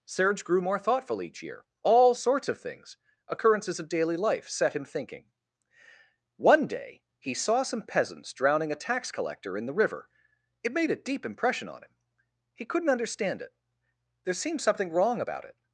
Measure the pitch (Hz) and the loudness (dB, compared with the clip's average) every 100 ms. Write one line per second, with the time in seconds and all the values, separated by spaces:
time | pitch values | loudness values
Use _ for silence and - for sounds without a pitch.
0 | - - 190 202 - 180 180 196 - 254 | -8 0 0 0 0 0 0 -2 0 0
1 | - 104 85 - 76 - _ _ - 233 | 0 -6 -6 -10 -14 -14 _ _ 6 8
2 | 247 240 240 269 - 107 - 65 - - | 8 6 2 0 0 -4 -6 -10 -18 -20
3 | _ _ - - 226 214 190 175 156 165 | _ _ -10 2 4 4 0 -8 -4 0
4 | 165 165 214 - - - 156 147 139 156 | 0 0 0 -2 -4 0 0 0 -6 -8
5 | 123 82 _ _ _ _ _ _ - - | -8 -14 _ _ _ _ _ _ -20 -20
6 | _ _ _ _ 147 311 185 87 58 - | _ _ _ _ 6 6 4 -6 -8 -18
7 | _ _ - 123 - 240 262 233 - - | _ _ -8 -4 0 0 0 -6 -2 0
8 | 113 78 - - 135 151 156 147 - 247 | 0 -6 -16 0 2 2 -2 -4 -4 -4
9 | - - 82 76 98 98 120 160 208 73 | -4 -6 -6 -6 -8 -6 -4 0 0 0
10 | - _ _ _ _ _ 233 294 320 175 | -14 _ _ _ _ _ -6 -2 -2 -2
11 | - 269 113 101 247 - 90 67 - _ | -4 -6 -6 -2 -2 -2 -10 -14 -20 _
12 | _ _ _ _ _ _ 233 339 330 247 | _ _ _ _ _ _ -4 -2 0 0
13 | 226 - 196 110 - _ _ _ _ _ | -2 -4 -4 -6 -12 _ _ _ _ _
14 | _ _ - 180 302 320 - 202 185 165 | _ _ -6 -4 -4 0 0 0 -2 2
15 | 214 220 - 71 65 - _ | 2 0 -4 -8 -12 -20 _